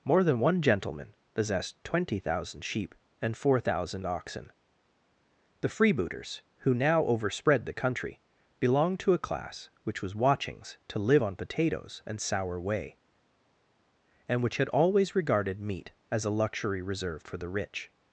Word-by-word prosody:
More 175 +7 +6
than 155 -9 +3
one 165 +6 +4
gentleman 115 -10 +1 0.2
possessed 105 -4 -2
twenty 170 -10 0
thousand 95 - -4
sheep - - -4 0.3
and 115 0 -2
four 135 -2 +4
thousand 95 -4 -2
oxen. 90 - -6 1.1
The - - +1
freebooters 220 -3 +1 0.2
who 130 - +3
now 155 +6 +4
overspread 115 +4 +2
the - - -7
country 125 -2 -2 0.4
belonged 150 +9 +3
to 190 - +5
a 175 - +1
class 75 -6 -7
which - - -5
was 95 +1 -6
watchings 130 +5 +1
to - - -5
live 140 +9 +6
on 100 -4 -1
potatoes 160 - -2
and 110 -1 -7
sour 95 -5 -2
whey, 100 +2 -4 1.3
and 120 0 +1
which 120 -2 0
had 135 - +2
always 190 +4 +4
regarded 105 - +1
meat 100 -4 -7 0.2
as 110 -1 -1
a - - +1
luxury 105 -2 -1
reserved 95 -5 -5
for 90 - -8
the 85 -1 -8
rich. 100 +3 -5
115 Hz, 150 wpm, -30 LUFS, 100-150 Hz, 1.3 s, More